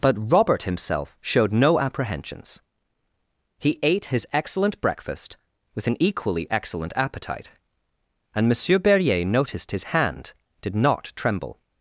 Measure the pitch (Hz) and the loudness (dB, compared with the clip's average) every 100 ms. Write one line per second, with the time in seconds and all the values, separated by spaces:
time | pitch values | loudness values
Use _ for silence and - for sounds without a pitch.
0 | 135 104 107 175 220 107 - 90 - 76 | 2 0 2 4 4 0 -2 -4 -2 -2
1 | 73 _ - 123 107 107 143 170 135 - | -4 _ 0 2 2 4 4 2 0 -4
2 | 113 78 - - - - _ _ _ _ | -6 -6 -8 -12 -12 -14 _ _ _ _
3 | _ _ _ _ _ _ 147 - 147 196 | _ _ _ _ _ _ -2 0 0 0
4 | - 127 - 147 - - 104 - 101 80 | 0 -2 0 -2 -2 0 0 0 -2 -2
5 | - 69 - - _ _ _ - 120 120 | -8 -8 -8 -10 _ _ _ -4 -2 2
6 | 190 - 107 85 78 110 - 85 82 - | 0 0 -2 -4 -2 -4 -2 -4 -4 -4
7 | 135 - - 60 - _ _ _ _ _ | -4 -6 -8 -10 -10 _ _ _ _ _
8 | _ _ _ 110 113 117 - 185 202 196 | _ _ _ 2 2 2 2 2 4 4
9 | 170 90 90 117 139 107 - 98 - 165 | 4 2 2 0 0 -4 -4 -4 -2 0
10 | 139 127 - _ _ _ 98 104 135 120 | -2 -4 -16 _ _ _ -4 2 2 0
11 | - - 120 98 65 - _ _ | -6 -4 -2 -2 -6 -12 _ _